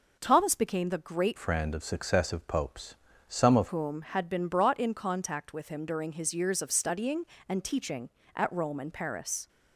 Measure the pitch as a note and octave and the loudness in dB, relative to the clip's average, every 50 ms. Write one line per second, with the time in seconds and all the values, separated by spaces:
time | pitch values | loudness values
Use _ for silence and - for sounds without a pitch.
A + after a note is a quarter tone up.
0 | _ _ _ _ - - B3+ E4 G4 F4 - - A3+ - - F#3 F3 F3+ F#3+ E3+ | _ _ _ _ 4 8 8 8 8 6 2 0 0 0 0 -2 0 0 -2 -4
1 | - - D#3+ E3+ F3+ A3 - - - - E2+ D#2 D#2 D#2 D#2 F2 - - - - | -6 -4 0 2 2 2 0 -2 -2 0 0 2 2 0 -2 -4 -4 -4 -6 -4
2 | - - - F2+ F2 - - E2 - - - D#2+ C#2+ - _ - - - - _ | 0 4 4 4 4 2 -4 -6 -4 -2 0 0 0 -2 _ -16 -18 -18 -20 _
3 | _ _ _ - _ _ - - - B2+ B2+ A2+ G2+ - - E3 D#3 D3 D3 D3+ | _ _ _ -20 _ _ 0 4 6 8 8 6 4 2 -2 -2 -2 -2 -4 -8
4 | D#3+ - - F#3+ F3+ E3 F#3 F3 F3+ F3 F#3 F3+ G3 B3 C#4+ - B3 A#3 G#3+ - | -10 -4 -4 -4 -2 -2 -4 -4 -2 0 2 4 4 4 4 2 -2 -4 -4 -4
5 | - F#3+ F3+ F#3 F#3 - D#3 C#3+ - - - D#3 D3 - E3 D3 D#3 D#3 E3 D#3 | -4 -4 -4 -2 -4 -6 -6 -8 -8 -10 -12 -12 -10 -8 -8 -6 -4 -4 -4 -4
6 | D#3 D#3+ D3+ E3 E3 D#3 E3 E3+ F3+ F#3 F#3+ F3+ D#3+ C3+ - - - E3 F3 F#3+ | -4 -6 -6 -4 -6 -4 -2 0 0 0 0 -2 -2 0 0 0 0 0 -2 -2
7 | A3+ C4 D4 E4+ E4+ _ - - - - F#3+ F#3+ - - C#4+ C4 - - D#3 B2 | -2 -2 -2 -4 -6 _ -16 -20 -6 -4 -4 -2 -2 -2 -4 -2 -2 -4 -6 -6
8 | A#2+ - _ _ _ _ _ - F#3+ - - F3 E3 D3+ D3 C#3 C3 D#3 - - | -8 -12 _ _ _ _ _ -2 -2 -2 0 -2 -2 -2 -4 -6 -8 -8 -8 -6
9 | F3 D3+ A2+ F2 - - - - - _ _ _ _ _ _ | -6 -6 -6 -6 -6 -6 -6 -6 -8 _ _ _ _ _ _